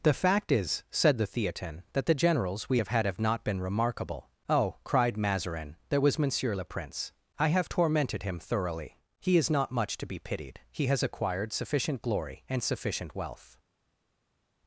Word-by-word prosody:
"The 150 - +7
fact 195 +6 +3
is," 95 -8 +2
said 140 -6 +5
the 110 - +2
Theatin, 90 -7 -4
"that 135 - 0
the 160 -4 +4
generals 110 - +2
we 125 -2 +3
have 110 -4 +2
had 115 +1 +2
have 95 -1 -2
not 110 +1 +1
been 100 -3 -1
remarkable." 105 +6 -2 0.2
"Oh!" - - +3
cried 120 -3 +3
Mazarin, 85 -7 -2
"there 140 - +3
was 145 +2 +4
Monsieur 135 -6 +1
le 95 -2 -3
Prince. - - -6 0.3
I 150 - +4
have 180 +3 +2
tormented 150 - +2
him 95 -3 -3
thoroughly!" 85 - -4 0.2
"He 180 -1 +5
is 160 - +3
not 140 -4 +2
much 120 -4 0
to - - -6
be - - -7
pitied: - - -7
he 140 - -1
has 135 -2 +3
acquired 100 +4 -2
sufficient 145 -2 -1
glory, 115 -4 -3
and 130 -2 -1
sufficient - - -2
wealth." - - -8
115 Hz, 180 wpm, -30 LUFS, 95-145 Hz, 0.3 s, The